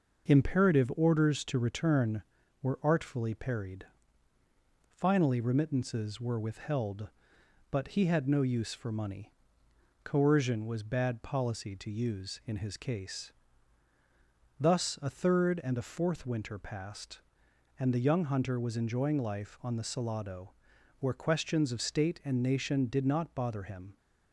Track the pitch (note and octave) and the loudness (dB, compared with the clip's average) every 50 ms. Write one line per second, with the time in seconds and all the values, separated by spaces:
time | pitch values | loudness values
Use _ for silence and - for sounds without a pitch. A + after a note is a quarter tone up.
0 | _ _ _ _ _ - D#3+ C#3 - - - F#3 G3 F#3+ D#3+ C#3 B2+ A#2+ - - | _ _ _ _ _ 8 8 8 8 6 2 4 4 6 6 6 4 2 2 2
1 | D#3+ E3 E3 D3+ D#3 D3+ C#3+ - - - - B2+ A#2 A#2 - - - E3 D3+ C3+ | 4 4 6 6 4 4 2 0 -4 -2 -2 0 0 0 -2 0 2 4 4 4
2 | A#2+ A2 A2 G#2+ - _ _ _ _ _ _ _ - B2+ C#3 - - D3 E3 D#3+ | 4 2 -2 -4 -6 _ _ _ _ _ _ _ -4 -4 -4 0 2 2 2 2
3 | - - - B2 A2+ A2+ A2 _ - C3+ B2 A2 G2 F#2 F#2+ F#2+ - - _ _ | 0 -4 -6 -4 -2 -2 -4 _ -4 -4 -4 -4 -4 -8 -10 -12 -16 -18 _ _
4 | _ _ _ _ _ _ _ _ _ _ _ _ _ _ _ _ _ _ _ _ | _ _ _ _ _ _ _ _ _ _ _ _ _ _ _ _ _ _ _ _
5 | - F3+ G3 G3 E3 C3+ B2 A#2+ A2+ B2 B2 C#3 D#3 D#3 D3 B2+ - - - A2+ | 0 2 4 4 4 4 2 2 0 2 2 2 2 2 0 -2 -2 -2 -4 -4
6 | G#2+ G#2 G2+ - A#2+ A#2+ A#2+ A2+ G#2+ A2 A2 - - - D3+ C3+ A2+ G2+ G2+ G2+ | -4 -4 -6 -6 -4 -4 -4 -2 -4 -6 -8 -8 -6 -4 -2 -2 -2 -4 -6 -8
7 | G#2+ - _ _ _ _ _ _ _ _ _ _ _ _ - C#3 C3+ - - G3+ | -12 -14 _ _ _ _ _ _ _ _ _ _ _ _ -4 -4 -4 -2 0 0
8 | G3 E3 F3 D#3 C3 C3+ D3 C#3+ C3+ B2+ B2 A#2 G#2+ - - - - A#2 A2 A2 | 2 4 2 2 2 2 2 2 2 2 2 0 -2 -4 -8 -10 -8 -6 -4 -4
9 | G#2+ G#2 G2 G2+ G#2 - _ _ _ _ _ _ _ _ _ _ _ _ _ _ | -4 -6 -8 -10 -14 -16 _ _ _ _ _ _ _ _ _ _ _ _ _ _
10 | _ - - C#3+ C#3+ D3 D3+ D3+ C3 B2 A#2+ G#2+ A2 A2+ A#2 A2 G#2 A2 C3 B2+ | _ -2 2 4 6 6 6 6 4 2 0 -2 -2 -4 -4 -6 -4 -2 -2 0
11 | B2+ B2+ A#2+ A2+ - - - C3+ B2+ A#2+ A2+ - - G#2+ G2 F#2+ - A2 G#2 A2 | 0 0 -2 -4 -8 -4 -2 0 0 0 -2 -4 -8 -10 -10 -10 -10 -8 -4 -2
12 | A#2+ A#2+ G#2+ F#2+ F#2+ F#2+ - - _ - A2 G2 G2+ G#2 - - - C3+ A#2+ G2+ | -2 -2 -2 -4 -8 -10 -12 -12 _ -6 -6 -4 -4 -6 -8 -8 -6 -6 -6 -6
13 | F#2+ - - - - - _ _ _ _ _ _ _ _ _ _ _ _ _ _ | -6 -10 -12 -12 -12 -14 _ _ _ _ _ _ _ _ _ _ _ _ _ _
14 | _ _ _ _ _ _ _ _ _ _ _ - C3+ E3 F3+ F3 - - - - | _ _ _ _ _ _ _ _ _ _ _ 2 4 4 4 4 0 -4 -6 -4
15 | D3 C3+ - - - F3+ F3+ F3+ F3+ F3 F3+ F3 - - - B2 - - - - | -6 -6 -6 0 2 2 4 4 4 2 0 -2 -2 -2 -2 -2 -4 -8 -4 -2
16 | E3 F3+ E3 - - B2+ A#2+ A2+ G#2+ - A2 F#2+ - - A2 G2 F#2+ G#2 G#2 - | -2 -2 -2 -4 -4 -4 -4 -4 -4 -6 -10 -12 -10 -10 -10 -10 -10 -10 -12 -14
17 | - _ - - _ _ _ _ _ _ _ _ _ _ _ - C3 B2+ A#2+ B2 | -16 _ -18 -20 _ _ _ _ _ _ _ _ _ _ _ -2 0 0 2 2
18 | B2 C#3 D#3 F#3 F3 C3+ C#3+ C3 B2 C3 B2+ A#2+ A#2+ A#2+ A2 A#2 A#2 A2+ A#2 B2 | 4 4 4 2 2 0 0 0 0 0 -2 -2 -2 -2 -2 -2 -2 -2 0 -2
19 | C3+ D3 D3+ C#3+ B2 G#2+ G2+ G2+ G#2 - - - - B2 A#2 A2+ A2 - - C3+ | 0 0 0 0 -2 -2 -4 -6 -8 -10 -14 -10 -6 -6 -4 -4 -4 -6 -6 -4
20 | A#2+ A2+ A2 A2 G#2 G2+ F#2 F2+ F#2 - _ _ _ _ - _ _ _ _ _ | -4 -4 -4 -4 -6 -8 -10 -12 -12 -16 _ _ _ _ -20 _ _ _ _ _
21 | C#3 C3 A#2+ - - - D#3+ D3+ - - E3+ D#3+ D3+ B2+ A#2+ A2 - - - D#3+ | -4 -4 -4 -2 0 0 0 0 0 0 2 2 2 0 0 -4 -6 -2 0 0
22 | D3+ E3 E3+ - - C#3+ C3 B2 B2 B2+ C3+ C3 - - D3 C#3 C3 A2+ - C3+ | 0 0 -2 -6 -4 -2 0 2 2 2 0 0 0 0 0 0 0 2 0 0
23 | C3+ C3+ C#3 D#3+ E3+ - _ C3+ B2 A#2+ A2 G#2 F#2+ - G2 F2+ F#2 G2 F#2+ _ | 2 2 2 0 -2 -4 _ -4 -4 -4 -4 -6 -8 -10 -12 -12 -14 -16 -18 _
24 | _ _ _ _ _ _ | _ _ _ _ _ _